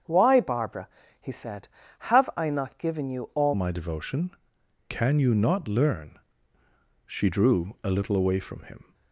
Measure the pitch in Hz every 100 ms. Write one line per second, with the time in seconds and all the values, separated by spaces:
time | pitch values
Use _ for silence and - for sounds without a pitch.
0 | - 170 233 262 180 120 107 98 - _
1 | _ _ - - 120 101 - _ - _
2 | - 240 262 - 160 143 131 _ 165 160
3 | 135 127 123 - 147 104 90 87 82 80
4 | - 135 180 _ _ _ _ _ _ -
5 | 120 147 131 110 110 190 127 107 147 87
6 | 76 - _ _ _ _ _ _ _ _
7 | _ - 101 92 120 98 87 - 98 95
8 | 98 98 92 95 - - - - - _
9 | _